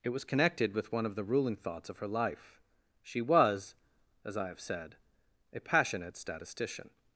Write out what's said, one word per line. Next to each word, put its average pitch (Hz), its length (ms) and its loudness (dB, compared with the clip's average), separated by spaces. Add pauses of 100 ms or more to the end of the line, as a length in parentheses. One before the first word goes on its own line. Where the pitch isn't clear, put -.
It 123 60 -2
was 127 160 -4
connected 135 480 2
with 104 180 -2
one 113 140 0
of 104 100 -4
the 104 80 -4
ruling 120 320 2
thoughts 87 320 -8
of - 120 -10
her 104 80 -4
life. 107 520 -2 (440)
She - 180 -4
was, 117 540 4 (500)
as 101 100 -6
I 98 120 -2
have 87 120 -10
said, 87 360 -8 (580)
a - 60 -8
Passionate 95 580 0
Statistician. - 720 -8 (260)